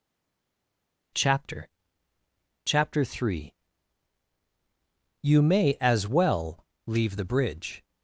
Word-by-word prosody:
CHAPTER 135 0 0 1.0
cHAPTER 150 -1 +1
three: 95 - -5 1.7
"YOU 150 0 +5
MAY 155 -4 +3
AS 120 -6 +2
WELL 85 - 0 0.2
LEAVE 110 -3 -1
THE 100 - -4
BRIDGE!" 120 - -3
125 Hz, 75 wpm, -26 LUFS, 100-145 Hz, 1.7 s, YOU